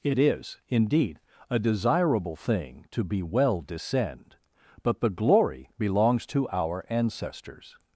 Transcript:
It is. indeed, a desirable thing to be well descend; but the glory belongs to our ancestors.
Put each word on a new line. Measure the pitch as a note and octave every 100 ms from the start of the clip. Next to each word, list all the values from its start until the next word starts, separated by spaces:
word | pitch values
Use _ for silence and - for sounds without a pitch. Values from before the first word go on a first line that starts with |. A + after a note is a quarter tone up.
It | C#3+ B2
is. | C#3+ G2+ - - _
indeed, | A#2+ A2 D3+ G#2+ D#2 _ _ -
a | A#2+
desirable | A2 G#2+ A2+ D#3+ F3 A2+ F2
thing | D#2+ - G2+ C#2 B1+ -
to | -
be | F#2 G2+
well | E2 G#2 C#3 F#2
descend; | C#2+ E2 - C3+ F#2+ C2 - - _ _ _ -
but | A#2+ A2+
the | A#2
glory | F#2 A2 G#3 C3+ C2 C2+ -
belongs | G#2 G2 A2+ A#2+ -
to | C#3 C3+
our | F#2 E2 F2+ -
ancestors. | A#2 A#2 - C#2+ - - - - - _